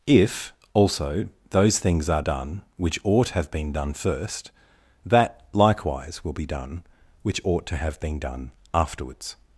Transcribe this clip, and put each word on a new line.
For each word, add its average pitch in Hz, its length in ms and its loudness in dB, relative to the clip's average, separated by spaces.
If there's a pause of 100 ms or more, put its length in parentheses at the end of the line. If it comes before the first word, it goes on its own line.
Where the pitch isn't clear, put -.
If, - 460 4 (200)
also, 95 540 2 (240)
those 104 280 4
things 82 300 2
are 76 120 0
done 73 420 -4 (160)
which 90 260 -2
ought 110 260 2
have 80 220 -4
been 76 220 -4
done 73 200 -4
first, - 580 -6 (540)
that 117 360 2 (120)
likewise 90 720 2
will 80 100 -6
be 76 120 -6
done, 71 380 -8 (400)
which - 200 -2
ought 87 240 0
to 82 100 -6
have 78 220 -4
been 76 200 -6
done 65 320 -8 (220)
afterwards. - 640 -4 (220)